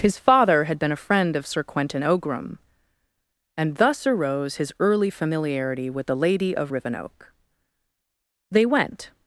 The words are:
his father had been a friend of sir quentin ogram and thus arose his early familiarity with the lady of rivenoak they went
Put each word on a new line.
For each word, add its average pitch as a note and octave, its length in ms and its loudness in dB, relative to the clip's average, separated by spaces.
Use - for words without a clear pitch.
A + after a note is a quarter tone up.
his G#3 160 2
father G#3 460 6
had D3+ 160 -2
been D3+ 120 0
a D3 120 -6
friend F#3 320 2
of C#3+ 100 -4
sir - 160 -4
quentin C#3+ 400 -4
ogram D3+ 560 -2
and D#3 200 -2
thus B3+ 320 2
arose C#3+ 480 -2
his D3 240 -6
early G3+ 320 2
familiarity C3+ 800 -4
with C3+ 160 -6
the C3+ 80 0
lady F3+ 400 0
of C#3+ 180 -4
rivenoak A#2+ 640 -8
they G#3+ 160 4
went A#3+ 460 -2